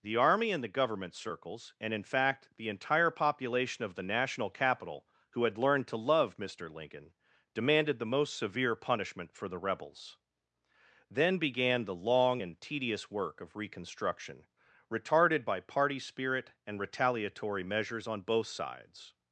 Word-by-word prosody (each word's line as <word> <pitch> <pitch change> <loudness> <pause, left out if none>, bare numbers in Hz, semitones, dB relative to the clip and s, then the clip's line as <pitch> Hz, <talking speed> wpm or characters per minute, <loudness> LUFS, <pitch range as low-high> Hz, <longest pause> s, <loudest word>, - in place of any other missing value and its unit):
The 110 +3 -2
army 215 - +6
and 170 -9 -1
the 115 - -7
government 110 -10 -1
circles, - - -10
and 110 0 -4
in 105 -2 -2
fact 135 +3 +1
the 110 0 -6
entire 155 - +3
population 130 -6 0
of 95 - -9
the 95 - -8
national 115 +8 0
capital, - - 0 0.3
who 120 - -1
had 115 -2 +1
learned 135 0 +4
to - - -5
love 115 - +3
Mister 95 -4 -9
Lincoln, 80 -2 -15 0.4
demanded 150 +3 +4
the 120 - -3
most 140 +5 +1
severe 125 -3 0
punishment - - -3
for - - -7
the - - -8
rebels. - - -6 0.9
Then 185 +3 +3
began 125 -6 +2
the 95 -2 -6
long 125 +6 +4
and 85 -7 -9
tedious 130 -9 -3
work - - -5
of - - -15
reconstruction, 100 -4 -7 0.4
retarded 155 +6 +4
by - - -2
party 140 -1 +1
spirit 130 0 -3 0.2
and 105 -1 -7
retaliatory 105 -3 -1
measures 110 +3 -2
on 110 -3 -5
both 115 +3 +1
sides. - - -10
120 Hz, 155 wpm, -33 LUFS, 105-135 Hz, 0.9 s, army